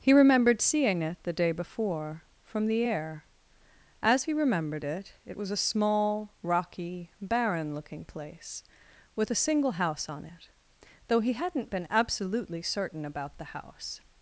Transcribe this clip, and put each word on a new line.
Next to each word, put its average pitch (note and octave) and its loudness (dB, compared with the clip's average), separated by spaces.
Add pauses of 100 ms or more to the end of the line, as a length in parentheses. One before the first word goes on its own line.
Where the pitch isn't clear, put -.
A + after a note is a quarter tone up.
He C4+ 6
remembered C4 8
seeing G#3+ 2
it D#3+ -4
the E3+ -4
day E3+ 2
before, E3 -4 (200)
from G#3+ -4
the A3 0
air. D#3+ -4 (760)
As B3 2
he D#4+ -4
remembered E3+ 0
it, D#3+ -6 (100)
it - -10
was G3+ -6
a G#3 -2
small, G#3 0 (140)
rocky, F3 -4 (100)
barren F#3 0
looking D3+ -10
place, - -14 (540)
with G#3+ 0
a - 0
single D4 2
house E3 -2
on D3 -10
it, - -18 (580)
though A#3 4
he A#3 0
hadn't C#4+ -4
been F3+ -4
absolutely G3+ -2
certain E3 -4
about D3 -8
the D3+ -12
house. - -14 (200)